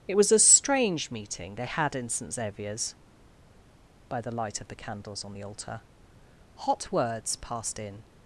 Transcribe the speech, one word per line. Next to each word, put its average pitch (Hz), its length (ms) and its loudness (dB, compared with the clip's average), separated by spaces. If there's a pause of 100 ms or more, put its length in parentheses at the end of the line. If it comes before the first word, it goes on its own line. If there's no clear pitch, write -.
It 190 80 -2
was 202 180 8
a 220 80 8
strange 220 720 6
meeting 104 440 -8
they 120 100 -4
had 143 320 0
in 120 140 -4
Saint - 240 -6
Xavier's, 104 600 -6 (1160)
by 127 120 -4
the 117 120 -8
light 113 280 -4
of - 80 -14
the 117 80 -14
candles 104 480 -10
on 101 100 -12
the 101 120 -12
altar. 104 380 -10 (760)
Hot - 360 -2
words 117 440 0
passed - 440 -6
in 104 240 -10 (220)